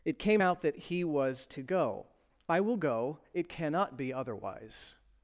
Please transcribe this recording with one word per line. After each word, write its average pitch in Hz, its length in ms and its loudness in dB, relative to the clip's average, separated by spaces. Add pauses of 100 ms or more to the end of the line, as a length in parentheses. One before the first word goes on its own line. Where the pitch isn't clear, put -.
It - 160 -2
came 214 220 6
out 180 220 4
that 151 140 2
he 175 280 -2
was 135 440 0
to - 140 -10
go. 131 460 0 (400)
"I 170 140 4
will 220 160 0
go; 139 420 0 (140)
it 175 160 -2
cannot 160 480 -2
be 131 160 -4
otherwise." 110 800 -8 (280)